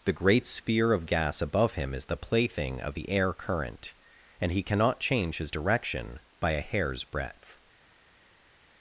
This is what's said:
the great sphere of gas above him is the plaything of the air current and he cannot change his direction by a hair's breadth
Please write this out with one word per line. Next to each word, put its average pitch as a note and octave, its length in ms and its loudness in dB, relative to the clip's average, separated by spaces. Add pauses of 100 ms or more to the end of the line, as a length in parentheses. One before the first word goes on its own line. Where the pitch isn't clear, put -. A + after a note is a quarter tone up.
the F#2+ 100 2
great G2 340 4
sphere A2+ 460 4
of E2+ 120 0
gas D#2+ 380 0
above G2 320 2
him C2+ 180 -2
is C2 120 -6
the - 120 -4
plaything D#2 640 -2
of - 140 -6
the - 160 -8
air F#2+ 240 2
current D2+ 600 -6 (440)
and F2 140 0
he F#2+ 100 0
cannot G#2+ 380 2
change G2 380 -2
his D2 120 -6
direction D2+ 720 -2 (180)
by E2+ 140 0
a D2+ 80 0
hair's C#2+ 440 -4
breadth - 600 -10 (1200)